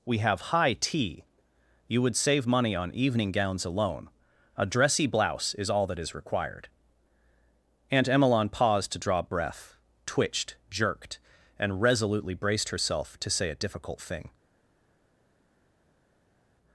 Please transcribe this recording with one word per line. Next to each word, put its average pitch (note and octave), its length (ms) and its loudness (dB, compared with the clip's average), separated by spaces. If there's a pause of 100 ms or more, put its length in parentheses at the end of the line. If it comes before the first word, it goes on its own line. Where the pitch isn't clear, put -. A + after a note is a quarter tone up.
We A#2+ 120 0
have G#2 320 0
high E3 240 4
tea. F#2+ 500 -4 (640)
You A#2 140 2
would B2 140 0
save C#3+ 320 2
money A#2+ 280 2
on F2 180 -2
evening A#2+ 380 0
gowns F#2+ 340 0
alone. F2+ 440 -2 (480)
A G2+ 80 2
dressy B2+ 400 2
blouse G#2 500 0
is G2+ 140 -4
all G#2 160 2
that F2+ 140 -6
is D#2+ 160 -8
required." D#2 540 -6 (1200)
Aunt C3 180 2
Emmeline B2 400 4
paused G#2 440 2
to - 60 -8
draw F#2 220 0
breath, - 540 -6 (320)
twitched, - 480 -2 (160)
jerked, G2 480 -4 (400)
and G2 220 0
resolutely G#2+ 520 2
braced G#2 360 -2
herself E2+ 500 -4
to - 100 -6
say F#2 200 0
a D2 120 -6
difficult - 400 -8
thing. - 300 -10 (2500)